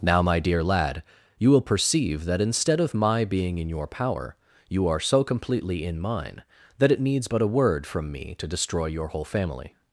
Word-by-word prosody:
Now, 90 +1 +4
my 90 -1 +3
dear 85 0 +1
lad, 85 -6 0 0.3
you 115 +6 +4
will 140 -1 +8
perceive 100 - +1
that 90 +2 0
instead 120 +9 +2
of 165 -4 +1
my 110 +1 +2
being 95 -3 -2
in 80 -1 -5
your 75 -2 -6
power, - - -5 0.3
you 95 0 0
are 80 -1 0
so 135 +11 +4
completely 110 - -3
in 85 -2 -6
mine 105 +5 -6 0.3
that 140 +1 +5
it - - +4
needs 135 -3 0
but 115 +1 -1
a 110 - +4
word 110 - +2
from 75 -2 -6
me 70 - -11
to - - -6
destroy 85 -2 -2
your 80 0 -5
whole 75 -1 -7
family. 80 -9 -5
95 Hz, 205 wpm, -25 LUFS, 80-115 Hz, 0.3 s, will